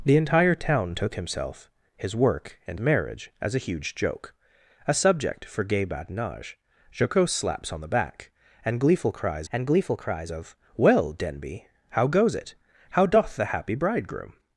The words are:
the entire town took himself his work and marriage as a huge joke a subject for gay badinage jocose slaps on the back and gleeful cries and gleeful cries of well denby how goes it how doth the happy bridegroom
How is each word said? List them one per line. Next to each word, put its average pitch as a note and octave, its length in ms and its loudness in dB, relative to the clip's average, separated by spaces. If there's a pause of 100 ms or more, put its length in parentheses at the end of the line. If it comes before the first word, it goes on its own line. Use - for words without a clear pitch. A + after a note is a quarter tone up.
the C#3 140 6
entire E3 380 4
town F#2+ 400 0
took - 180 -2
himself - 560 -6 (260)
his G2+ 200 -6
work A2+ 500 2
and F2+ 140 -8
marriage G2 600 -2
as G#2+ 160 -2
a B2+ 100 -4
huge D#2+ 300 -6
joke - 380 -4 (520)
a D3 80 0
subject E3 500 0
for - 220 -4
gay G2+ 180 0
badinage F2 760 -8 (320)
jocose F3 440 2
slaps - 400 -4
on D#2 80 -8
the D#2 60 -10
back F#2+ 440 -2 (320)
and A#2 180 -2
gleeful C#3 320 4
cries D#2+ 380 -6
and - 160 -4
gleeful D3+ 300 2
cries E2+ 340 -6
of E2 240 -10 (200)
well A#2 380 4
denby C#2+ 540 -8 (240)
how B2 160 2
goes F3 280 4
it - 180 -8 (360)
how F#3+ 160 4
doth G#3 320 4
the G2+ 180 0
happy G2 200 -2
bridegroom C#3+ 580 -4 (240)